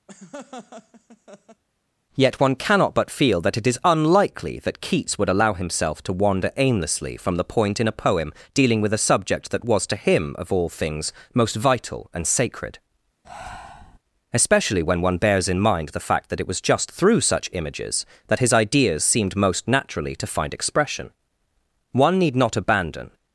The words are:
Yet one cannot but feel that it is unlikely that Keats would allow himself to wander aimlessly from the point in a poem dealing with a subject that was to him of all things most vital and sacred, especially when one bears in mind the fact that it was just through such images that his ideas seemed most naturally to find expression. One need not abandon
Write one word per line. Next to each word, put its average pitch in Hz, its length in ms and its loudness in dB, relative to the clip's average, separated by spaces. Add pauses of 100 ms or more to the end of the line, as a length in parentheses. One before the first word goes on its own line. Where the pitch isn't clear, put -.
(2250)
Yet 131 240 2
one 135 160 2
cannot 185 400 2
but 110 160 0
feel 110 300 2
that 95 160 0
it 113 100 -2
is 123 160 0
unlikely 160 760 2
that - 200 -6
Keats - 380 -4
would 98 100 2
allow 104 240 2
himself 85 520 -4
to 98 100 -4
wander 95 420 0
aimlessly 85 640 0
from 90 180 -2
the 87 80 -2
point 104 380 -2
in 110 60 2
a 107 40 0
poem 85 400 -2 (220)
dealing 120 260 4
with 104 140 0
a 107 100 -2
subject 101 480 0
that - 140 -4
was 107 220 2
to 101 100 -2
him 98 400 0
of 90 120 -10
all 87 200 0
things 76 420 -6 (220)
most 113 240 0
vital 117 560 -2
and 85 120 -6
sacred, - 540 -4 (1500)
especially - 480 2
when 87 200 0
one 90 160 2
bears 98 300 2
in 90 120 0
mind 92 300 0
the 87 100 -8
fact - 300 -2
that - 100 -6
it - 80 -4
was 92 140 -6
just - 280 0
through 190 320 2
such - 320 -2
images 73 500 -6 (240)
that 110 120 0
his 123 160 2
ideas 110 500 2
seemed 95 320 0
most 98 320 0
naturally 78 480 -2
to - 120 -6
find 76 260 -4
expression. - 560 -4 (840)
One 156 260 4
need 156 180 2
not 127 200 2
abandon 87 560 0 (220)